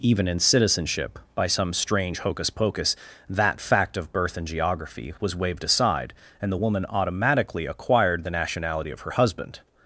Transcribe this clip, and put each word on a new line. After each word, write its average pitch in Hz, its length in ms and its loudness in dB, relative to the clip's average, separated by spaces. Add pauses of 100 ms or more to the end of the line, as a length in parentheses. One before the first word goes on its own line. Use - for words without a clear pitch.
Even 104 240 4
in 87 120 0
citizenship, 90 800 2 (160)
by 95 100 0
some 90 280 0
strange 92 460 -2
hocus 90 300 -2
pocus, - 460 0 (340)
that 98 320 2
fact 101 360 2
of 82 140 -6
birth 90 240 -2
and 85 120 -6
geography 80 720 -4
was 90 160 -2
waved 90 280 -2
aside, 76 480 2 (300)
and 101 100 -2
the 95 60 -2
woman 101 300 0
automatically 98 800 0
acquired 87 580 2
the 87 60 -6
nationality 80 640 -4
of 62 100 -12
her 80 100 -10
husband. - 520 0 (240)